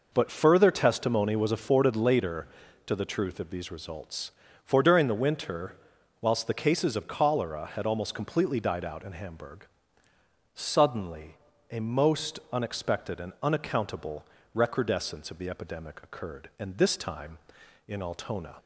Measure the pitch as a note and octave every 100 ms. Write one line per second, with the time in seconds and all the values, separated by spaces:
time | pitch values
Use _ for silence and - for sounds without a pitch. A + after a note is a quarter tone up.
0 | _ - A#2 - D#3 F3+ G3 - C3 -
1 | B2+ A#2 G#2 A2 G#2+ A2 - C3+ C3+ A2
2 | A#2 B2+ F#2 E2 - - - _ - G2
3 | G2 - F#2+ F2 E2 F2+ F2+ E2 - D#2
4 | A#1+ - - _ - - - C3 C#3+ F3
5 | C#3 G#2+ C#3 D3+ - E2+ F#2 - _ _
6 | _ _ A2+ A2+ - - D3 E3 E3 G#2+
7 | - - D3 D3+ E2+ D2+ D#2+ - G#2+ A2
8 | G#2+ - G#2 E3 E3+ B2+ G#2+ F2 E2+ D#2+
9 | F#2+ E2 F#2+ E2 C#2+ F2 - _ _ _
10 | _ _ _ _ _ - - - D3 A#2+
11 | F2+ D#2+ D#2 - _ _ _ A#2 A2 B2+
12 | D3+ D3+ - - - B2 A#2 - - G#2
13 | - F2 F2 - C#3+ D#3 - A#2+ G2+ F2
14 | D#2+ D2+ - _ _ A2 A#2 - A2 F#2
15 | - D#2 - E2 F2+ F2+ E2+ E2 D#2+ -
16 | - - F2 C#2 - - G2 F#2+ - -
17 | - D2+ D2+ E2 - - - _ - G2+
18 | F2+ - - G#2+ D#2 -